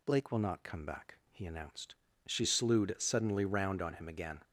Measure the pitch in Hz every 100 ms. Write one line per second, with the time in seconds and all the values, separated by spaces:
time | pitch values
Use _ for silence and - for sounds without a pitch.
0 | - 139 139 113 104 85 - 85 76 71
1 | - - _ - 90 80 78 - - -
2 | _ _ - - 113 - 120 113 98 -
3 | - 120 107 101 98 98 98 95 85 80
4 | 82 82 82 76 -